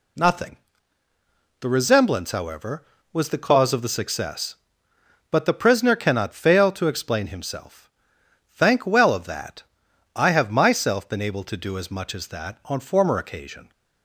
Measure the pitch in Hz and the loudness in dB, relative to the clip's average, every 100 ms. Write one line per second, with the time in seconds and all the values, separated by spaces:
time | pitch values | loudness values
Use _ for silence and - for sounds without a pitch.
0 | _ - 175 175 - - _ _ _ _ | _ 0 2 2 -12 -16 _ _ _ _
1 | _ _ _ _ _ _ 127 127 127 269 | _ _ _ _ _ _ -2 0 6 4
2 | 240 113 85 104 85 80 107 151 _ _ | 6 0 -4 -6 -6 -10 -10 -12 _ _
3 | _ 165 151 139 - 139 131 127 117 - | _ -6 -4 -6 2 4 4 0 -4 -6
4 | 104 - 85 73 - - _ _ _ _ | -6 -6 -8 -8 -12 -12 _ _ _ _
5 | _ _ _ 160 165 160 226 240 247 226 | _ _ _ 0 0 2 2 4 2 2
6 | - 120 101 - 160 190 196 190 165 131 | 2 0 -2 0 4 6 4 2 -4 -4
7 | - 110 87 90 - 80 - - _ _ | -4 -4 -4 -10 -10 -12 -16 -20 _ _
8 | _ _ _ _ _ _ 170 247 - 226 | _ _ _ _ _ _ 2 2 2 4
9 | 214 98 87 76 - - _ _ _ _ | 4 2 -4 -10 -10 -18 _ _ _ _
10 | _ - 160 160 107 113 196 240 - 98 | _ 0 2 2 2 2 2 2 -2 -4
11 | - 104 104 98 95 98 101 95 90 95 | -6 -6 -4 -6 -8 -8 -6 -8 -8 -10
12 | 92 95 - 82 82 - - 139 - 190 | -10 -12 -12 -12 -12 -14 -8 -8 -2 0
13 | 190 101 - 82 69 - 58 _ _ _ | 2 0 -4 -14 -14 -18 -20 _ _ _